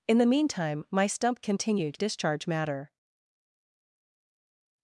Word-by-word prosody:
In 225 - +6
the 245 - +6
meantime 190 - +1
my 195 0 +3
stump 240 +3 -1
continued 200 -7 -1
discharge 165 -7 -2
matter. 150 -4 -3
195 Hz, 100 wpm, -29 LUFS, 155-225 Hz, -, In